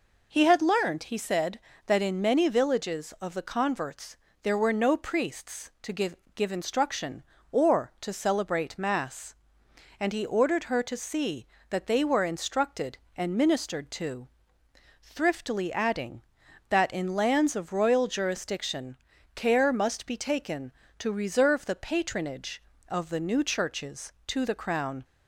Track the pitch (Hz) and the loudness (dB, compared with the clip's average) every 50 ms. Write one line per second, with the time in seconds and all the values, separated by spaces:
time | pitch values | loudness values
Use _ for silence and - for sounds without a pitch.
0 | _ _ _ _ _ _ - 302 302 311 349 339 320 320 403 466 415 208 156 160 | _ _ _ _ _ _ 2 4 6 6 6 6 6 4 4 4 2 0 -2 -4
1 | - - 233 214 - - 196 165 156 175 202 - _ - - - _ - 208 202 | -6 -8 -8 -8 -2 0 0 0 0 0 -4 -10 _ -20 -20 -20 _ 0 2 2
2 | 202 196 185 185 196 214 247 302 349 311 214 233 262 285 269 220 - 185 165 156 | 2 0 0 2 2 4 4 4 4 4 4 2 4 4 2 0 0 -4 -6 -6
3 | 151 - - _ 185 180 175 185 - - - 233 262 285 262 - 160 - - - | -8 -12 -12 _ -10 -6 -6 -8 -8 -4 -2 0 0 0 0 -2 -6 -8 -8 -14
4 | - - - _ _ _ _ _ - 208 208 208 220 226 220 214 226 254 311 311 | -18 -18 -18 _ _ _ _ _ -2 0 2 2 2 2 2 4 4 4 2 2
5 | - - - 339 254 147 - - - - - - - - _ _ - - 190 180 | -2 -2 -2 -2 -2 -2 -6 -12 -16 -16 -16 -16 -16 -18 _ _ -12 -10 -4 -4
6 | 196 180 - _ _ _ _ - 208 190 190 180 170 - - 254 277 285 - - | -4 -4 -4 _ _ _ _ -4 -4 -2 -2 -6 -6 -4 0 0 0 0 -2 -8
7 | - 139 117 - - _ _ _ _ _ - 240 311 339 254 160 123 - _ _ | -6 -8 -8 -12 -18 _ _ _ _ _ 2 4 6 6 4 4 0 -4 _ _
8 | - - 190 - - 202 202 202 202 - 180 165 160 131 - - 190 202 202 175 | -10 -10 -10 -2 0 2 2 2 0 0 0 -2 -2 -4 -6 -4 -2 0 0 0
9 | 135 127 - - - - - _ _ _ _ _ _ _ _ - - - - _ | -2 -4 -10 -16 -16 -18 -20 _ _ _ _ _ _ _ _ -20 -20 -20 -8 _
10 | 202 196 202 214 202 - - 214 254 294 339 339 - - 254 240 240 - 247 233 | -4 -4 -2 -4 -4 0 2 2 4 4 2 -2 -2 -2 -2 -2 -2 -2 -8 -8
11 | - - - 311 294 220 151 127 - _ _ _ _ _ 196 185 - - 220 262 | -8 -6 -4 -2 -2 -2 -4 -6 -12 _ _ _ _ _ -6 -6 -2 0 2 2
12 | 302 294 285 214 185 170 165 165 - - - - 277 - _ - 147 131 - _ | 2 2 2 2 2 0 -2 -4 -6 -4 -2 -2 -2 -2 _ -8 -8 -8 -8 _
13 | _ _ _ - 180 175 180 214 294 320 320 - - - 180 147 143 - - - | _ _ _ -4 -4 -2 2 2 4 4 4 2 0 -6 -8 -10 -8 -10 -8 -6
14 | 175 147 127 123 127 - _ _ _ _ _ _ _ _ _ - _ - _ _ | -6 -6 -6 -8 -12 -16 _ _ _ _ _ _ _ _ _ -20 _ -20 _ _
15 | _ - - - 302 349 330 - - - 226 202 185 170 - 185 214 226 220 180 | _ -18 -4 2 2 2 2 0 -4 -4 -2 -2 -2 -2 -2 0 0 0 0 0
16 | 127 117 - 117 _ _ _ _ _ - - - _ _ 202 190 185 - - 185 | -4 -6 -10 -16 _ _ _ _ _ -20 -20 -20 _ _ 4 4 4 4 0 -4
17 | 185 185 185 196 208 233 262 294 302 285 - 214 170 - 190 196 208 226 247 254 | -2 -2 0 2 2 4 4 4 4 2 2 -2 -6 -2 0 2 4 6 6 4
18 | 254 220 - 202 196 185 185 185 - - 202 185 - - - 139 131 127 131 _ | 2 0 0 -2 0 0 -2 -4 -4 -6 -6 -6 -4 -6 -6 -6 -8 -10 -14 _
19 | _ _ _ _ _ _ _ - - 233 233 247 269 285 262 214 196 226 - - | _ _ _ _ _ _ _ -2 2 4 6 6 6 4 4 2 0 0 -2 -6
20 | - - 240 226 - 254 294 277 - - 160 139 135 127 _ _ _ _ _ _ | -8 -8 -8 -6 -2 -2 -2 -2 -2 -4 -6 -6 -6 -10 _ _ _ _ _ _
21 | - 226 202 202 208 196 175 247 262 285 294 269 - - 185 _ - - 302 339 | -4 -4 -2 -2 -4 0 4 4 4 4 4 0 -2 -6 -6 _ -4 -2 -2 -2
22 | 330 - - 202 160 147 131 131 - - - - _ _ _ _ _ - - 180 | -2 -2 -4 -4 -4 -6 -8 -10 -12 -14 -14 -14 _ _ _ _ _ -6 -4 -4
23 | 165 165 165 160 165 175 220 277 294 - - - 185 151 - - 147 139 143 - | -4 -2 -4 -4 -2 0 2 0 2 0 0 -2 -2 -2 -4 -8 -10 -10 -12 -14
24 | - - _ _ _ - - 262 262 233 208 - - 196 170 156 143 135 135 131 | -16 -16 _ _ _ -6 -2 -2 0 -2 -2 -4 -4 -4 -2 -2 -2 -4 -6 -8
25 | 131 _ _ _ _ | -12 _ _ _ _